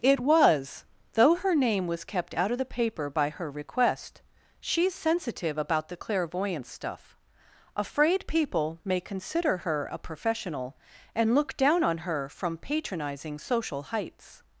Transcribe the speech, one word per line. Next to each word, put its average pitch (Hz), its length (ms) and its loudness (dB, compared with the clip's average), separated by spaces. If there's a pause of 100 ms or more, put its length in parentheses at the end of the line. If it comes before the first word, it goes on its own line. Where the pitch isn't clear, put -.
"It 269 180 6
was, 247 640 4 (280)
though 285 220 8
her 359 180 0
name 226 320 2
was 170 180 -4
kept - 300 -4
out 190 180 0
of 247 60 -2
the 254 80 -2
paper 220 440 -2
by 147 200 0
her 151 220 -6
request. 147 720 -2 (380)
She's 349 360 0
sensitive 214 640 -2
about 156 300 -2
the 180 80 -8
clairvoyance 180 720 -2
stuff: - 480 -10 (580)
afraid 311 500 2
people 170 580 0
may 185 160 0
consider 208 580 -2
her 151 340 -2
a 160 80 -8
professional, 156 760 -4 (380)
and 226 220 2
look 294 200 2
down 285 280 4
on 165 160 0
her 156 300 -4
from 165 280 -4
patronizing 156 800 -6
social 190 460 -2
heights. - 580 -8 (180)